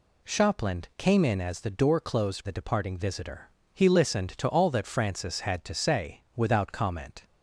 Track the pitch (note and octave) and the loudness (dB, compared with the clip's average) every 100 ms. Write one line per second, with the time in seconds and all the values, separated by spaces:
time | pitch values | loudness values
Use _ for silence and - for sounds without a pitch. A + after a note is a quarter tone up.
0 | _ _ - - G#3 - G2+ F2 - - | _ _ -8 2 2 2 -2 -4 -8 -2
1 | F#3 G3 D3 G2 F2+ F2 - G2 C3+ D#3+ | 4 4 4 2 -2 -4 -8 0 2 2
2 | - B2 G2+ F#2 G2+ F2+ - A2 G2 F#2 | 0 0 0 -2 -6 -8 -2 -2 -2 -4
3 | G2 - - - - _ _ - F#3+ F#3 | -4 -4 -10 -14 -18 _ _ 2 6 6
4 | - G#2+ F#2 - C3 D#3 F#3 B2 - - | 4 0 -4 -2 0 2 2 0 -2 -2
5 | G#2+ F#2 F#2 - - F2+ - F#2+ - C3 | -2 -4 -8 -6 -4 -6 -6 -4 0 0
6 | D2 - _ - A2+ A2 F#2+ - G2+ E2+ | -4 -14 _ -2 2 2 0 -2 -2 -2
7 | C#2 - _ _ | -10 -18 _ _